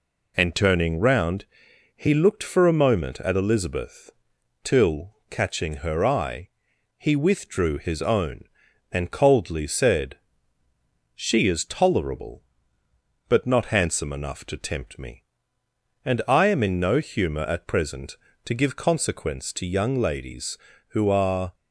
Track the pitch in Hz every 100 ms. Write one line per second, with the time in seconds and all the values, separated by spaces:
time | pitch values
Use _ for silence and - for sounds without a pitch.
0 | _ _ _ - 90 - 98 87 82 80
1 | 117 131 85 98 - _ - _ _ _
2 | 151 151 185 - - 185 175 160 139 104
3 | 67 - 95 92 98 113 85 67 60 -
4 | - _ _ _ _ _ - 131 95 76
5 | 92 _ _ - 98 - 80 76 80 80
6 | 110 135 69 62 90 _ _ _ _ _
7 | 156 143 165 202 - - 82 69 - 78
8 | 73 110 78 60 - _ _ _ _ 92
9 | 87 - 139 131 85 80 76 - 127 85
10 | 67 - _ _ _ _ _ _ _ _
11 | _ - - 220 117 82 - - 185 127
12 | 69 64 53 60 _ _ _ _ _ _
13 | _ _ _ 120 123 123 - 107 87 -
14 | 73 71 71 - - - - 71 64 -
15 | 64 58 _ _ _ _ _ _ _ _
16 | 131 117 - 139 202 180 101 90 90 131
17 | - - 87 76 76 85 - 98 76 65
18 | 67 - _ _ - 117 139 - - 165
19 | - - 80 67 - - 90 95 110 135
20 | 95 69 64 62 - - - - _ 110
21 | 104 98 95 92 90 _ _